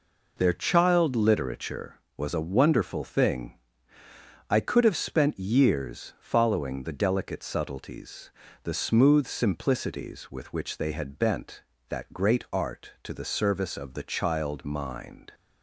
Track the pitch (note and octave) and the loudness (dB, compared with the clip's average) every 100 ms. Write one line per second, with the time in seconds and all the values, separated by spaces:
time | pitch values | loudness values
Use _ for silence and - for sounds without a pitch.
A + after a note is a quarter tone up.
0 | _ _ _ _ F#2 F2 - F3 F3+ F3 | _ _ _ _ 0 0 2 2 4 4
1 | D#3+ B2 G#2+ G2 C2 A#1 - A#1+ G1+ - | 2 2 4 4 0 -6 -8 -8 -10 -16
2 | _ - D2+ E2 E2 G2 D3+ C#3 F2+ D#2 | _ -6 -2 -2 0 4 4 4 0 -6
3 | C#2 - A#2 C2 A#1 - _ _ _ - | -4 0 0 0 -8 -14 _ _ _ -20
4 | - - - - _ G#2+ - A#3 A3+ E3+ | -20 -20 -20 -20 _ 0 4 4 4 2
5 | - D#3+ D3 - F#2+ B2 B2+ C#2+ B1+ - | -2 2 2 0 0 4 4 4 -2 -10
6 | - _ - A#2+ A#2 F#2+ C2+ C2+ C2+ C#2+ | -16 _ 0 2 2 0 -2 -6 -6 -2
7 | G2 F#2+ - E2+ - E2+ D2+ C2+ - A1+ | 0 0 -4 -10 -6 -4 -4 -8 -10 -12
8 | G1+ - - _ - - - D#2+ - A#2 | -14 -18 -20 _ -20 -10 -6 -6 2 6
9 | C#3 D3 C3 - A2+ F2 - B2+ - C#2+ | 6 4 0 -2 -2 0 0 0 -2 -6
10 | G#1+ G#1 - C2 - E2 - - D#2 D2+ | -10 -12 -12 -12 -6 -6 -6 -4 -4 -4
11 | C#2 C#2+ A2+ F2 - - _ _ _ C2 | -8 -2 0 0 -6 -20 _ _ _ -8
12 | - - G2 A#2+ - F#2+ C#2+ A#1 - _ | -8 0 2 2 0 -4 -4 -6 -18 _
13 | - D2 C#2+ - G#2 F#2+ F#2 - C#2 C#2+ | -10 -8 -6 0 0 0 -2 -6 -8 -10
14 | - - F2+ D#2+ D2 D2 D2 D2 C#2 A#1+ | -8 -4 -2 0 -2 -4 -4 -4 -4 -8
15 | G1+ G1+ - - _ _ | -12 -18 -20 -20 _ _